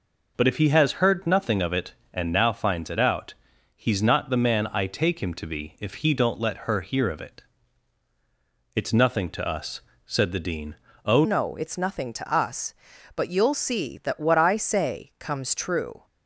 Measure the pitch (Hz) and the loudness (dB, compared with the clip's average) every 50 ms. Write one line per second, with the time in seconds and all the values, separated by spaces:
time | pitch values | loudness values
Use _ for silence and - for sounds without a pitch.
0 | _ _ _ _ _ _ _ - 123 127 123 - 156 147 143 160 147 135 - - | _ _ _ _ _ _ _ 2 2 4 4 4 2 6 6 6 4 4 2 2
1 | 185 190 190 180 - 165 180 196 - - 107 98 90 85 87 90 - - - _ | 2 2 2 2 2 2 2 2 2 2 2 2 2 2 0 -2 -4 -4 -18 _
2 | _ _ - 92 87 85 82 95 110 117 107 - - 104 92 85 82 - 85 95 | _ _ -6 -4 -2 2 2 4 4 2 0 0 0 0 0 0 -4 -4 -2 0
3 | 123 123 92 82 - - - _ _ _ _ _ _ _ _ _ - 120 104 98 | 2 2 0 -2 -6 -12 -20 _ _ _ _ _ _ _ _ _ -2 0 0 2
4 | 107 113 135 147 - 123 127 120 120 120 113 107 107 - - 101 98 95 - - | 4 4 2 2 2 0 0 2 2 2 2 2 0 -2 -2 -2 -2 -2 -2 0
5 | 156 175 170 - 101 90 85 - - 80 80 76 76 76 _ _ 104 98 - - | 0 0 0 0 -4 -4 -4 -6 -8 -6 -6 -8 -8 -10 _ _ -10 -10 -8 -2
6 | - 156 147 123 123 120 92 - 113 110 98 - - - 110 98 92 - 131 135 | 0 0 2 2 0 0 0 -2 -4 -4 -4 -4 -4 -2 -2 -2 -2 -2 0 0
7 | 123 95 78 78 - - _ - _ _ _ _ _ _ _ _ _ _ _ _ | 0 0 -2 -6 -10 -14 _ -20 _ _ _ _ _ _ _ _ _ _ _ _
8 | _ _ _ _ _ _ _ _ _ _ _ _ _ _ _ 110 101 - 117 113 | _ _ _ _ _ _ _ _ _ _ _ _ _ _ _ -4 -2 2 4 4
9 | 127 123 - 107 92 80 - - - 87 80 73 - - - - _ _ _ _ | 4 4 4 -2 -4 -2 -4 -4 -4 -4 -4 -4 -6 -10 -14 -14 _ _ _ _
10 | _ - - - 107 90 90 92 82 87 82 78 76 76 78 _ _ _ _ _ | _ -4 0 0 0 2 0 -4 -4 -4 -6 -6 -6 -10 -12 _ _ _ _ _
11 | _ 104 110 135 160 214 208 147 110 82 - - 160 - - 180 180 190 - - | _ 4 4 4 4 4 2 0 -2 -2 -4 -8 -8 -8 -4 -4 -4 -4 -4 -6
12 | 135 120 113 - - - 151 165 131 107 123 - - - _ _ _ - - - | -8 -8 -8 -10 -6 0 0 0 0 0 -4 -10 -10 -10 _ _ _ -20 -20 -20
13 | - - - - 143 - 180 185 214 269 294 - - - 247 220 151 110 69 - | -20 -12 -4 -4 -4 -2 2 2 2 2 2 -2 -4 -4 -2 -2 -4 -6 -8 -8
14 | _ - - - 151 160 165 160 160 175 208 220 - - - 202 165 131 98 - | _ -6 -6 -2 2 2 4 4 4 4 2 0 -2 -2 0 0 0 0 -4 -6
15 | - _ _ _ - - 147 135 131 - - - - - 180 156 101 58 - - | -10 _ _ _ -8 -6 -6 -6 -4 -6 -6 -6 -4 -2 -2 -2 -2 -4 -10 -16
16 | _ _ _ _ _ | _ _ _ _ _